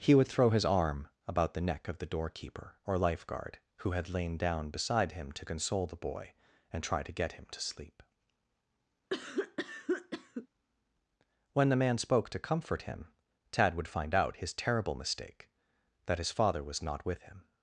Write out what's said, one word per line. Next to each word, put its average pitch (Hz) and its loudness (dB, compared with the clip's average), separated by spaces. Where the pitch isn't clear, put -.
He 143 8
would 135 8
throw 123 6
his 107 4
arm 76 2
about 87 2
the 87 0
neck 82 -2
of 82 -8
the 82 -6
doorkeeper - -8
or 95 0
lifeguard - -2
who 98 -2
had 87 -2
lain 87 -2
down 82 -2
beside 92 0
him 73 -10
to - -12
console 90 -2
the 82 -8
boy 69 -6
and 82 -4
try 80 -2
to - -10
get 82 -4
him - -18
to - -14
sleep. - -12
When 139 4
the 131 4
man 123 4
spoke 113 2
to - -6
comfort - -2
him, - -10
Tad 92 4
would 82 -4
find 78 -2
out 87 2
his - -8
terrible 107 0
mistake, - -8
that 87 0
his 85 -4
father 90 2
was 71 -8
not 73 -6
with 87 -2
him. - -20